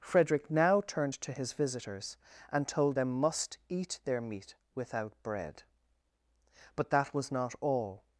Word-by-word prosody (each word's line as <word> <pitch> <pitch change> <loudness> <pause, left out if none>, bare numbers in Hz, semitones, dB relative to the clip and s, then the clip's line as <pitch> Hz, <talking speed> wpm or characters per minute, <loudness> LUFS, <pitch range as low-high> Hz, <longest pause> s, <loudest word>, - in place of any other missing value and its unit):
Frederick 155 -4 +4
now 175 +6 +7
turned 145 -8 -2
to 140 - -6
his 130 -2 -4
visitors, 120 -9 -3 0.3
and 145 -1 +1
told 145 -2 +3
them 130 -1 +1
must 150 +5 +1
eat 180 0 -3
their 125 -3 0
meat 105 -4 -9 0.2
without 115 -4 -4
bread. 100 -9 -6 1.1
But - - -2
that 140 0 +4
was 140 -1 -2
not 125 -2 -2
all. 120 - -1
135 Hz, 145 wpm, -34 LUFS, 115-150 Hz, 1.1 s, now